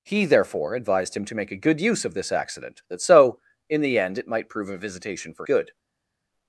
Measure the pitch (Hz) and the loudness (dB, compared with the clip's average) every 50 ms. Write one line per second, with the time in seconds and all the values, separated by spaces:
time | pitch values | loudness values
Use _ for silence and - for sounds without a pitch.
0 | _ - 196 208 202 151 139 110 92 - - 92 73 78 110 123 117 - 95 95 | _ -2 -2 -2 4 6 6 4 4 2 -4 -6 -4 -4 -6 -6 -2 0 0 0
1 | 92 - - 110 101 - 113 107 98 - 104 98 - 151 160 147 180 233 214 - | 0 -2 -6 -8 -8 -6 -6 -8 -8 -8 -10 -2 0 0 2 2 0 -2 -2 -2
2 | - 113 80 98 90 - 95 80 67 - - - 62 62 - - _ _ 90 90 | -4 -6 -6 -6 -6 -4 -4 -4 -4 -6 -12 -14 -14 -16 -18 -20 _ _ -10 -8
3 | - - 175 156 135 123 - _ _ _ _ _ _ _ 156 151 147 139 123 107 | 4 8 8 8 8 6 2 _ _ _ _ _ _ _ -2 -2 0 2 2 0
4 | 92 92 95 117 - - 113 113 - _ - 110 101 95 98 87 98 104 90 90 | 0 0 -4 -6 -6 -4 -6 -6 -6 _ -8 -8 -8 -6 -8 -10 -10 -10 -10 -10
5 | - 110 92 82 - 82 78 - 92 - 139 107 - - _ _ _ _ _ _ | -10 -10 -10 -10 -12 -16 -14 -12 -2 0 0 0 0 -2 _ _ _ _ _ _
6 | _ _ _ _ _ _ _ _ _ | _ _ _ _ _ _ _ _ _